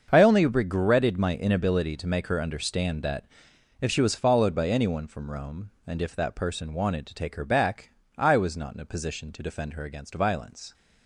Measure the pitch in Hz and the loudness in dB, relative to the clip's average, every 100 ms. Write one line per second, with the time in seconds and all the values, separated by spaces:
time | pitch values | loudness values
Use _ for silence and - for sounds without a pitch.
0 | - 151 214 214 156 127 95 92 95 123 | 6 8 8 8 4 2 0 2 4 4
1 | 123 90 92 85 101 98 92 90 80 78 | 4 2 0 0 2 2 4 2 0 -4
2 | 90 90 - 87 80 76 - 90 90 78 | -2 -2 0 -2 -2 -6 -4 -2 -2 -2
3 | 71 69 _ - - _ _ _ 127 - | -4 -6 _ -20 -20 _ _ _ -2 2
4 | 117 - 127 123 104 80 82 120 110 80 | 0 2 2 4 4 2 0 2 0 -2
5 | 78 - 73 71 71 80 101 _ - 85 | -6 -10 -8 -8 -8 -10 -12 _ -10 -6
6 | 85 - 73 - 90 - 80 78 101 80 | -4 -4 -6 -4 -6 -4 -8 -4 -2 -2
7 | 67 - - - 71 139 98 - - _ | -8 -8 -8 -8 -2 0 0 -4 -18 _
8 | _ - 147 135 90 78 71 73 76 87 | _ -2 2 2 2 -4 -10 -12 -10 -6
9 | 78 - 76 76 80 - 76 76 73 71 | -6 -8 -14 -10 -10 -8 -10 -8 -10 -12
10 | 73 82 101 85 58 - - _ _ _ | -14 -2 0 -2 -8 -18 -20 _ _ _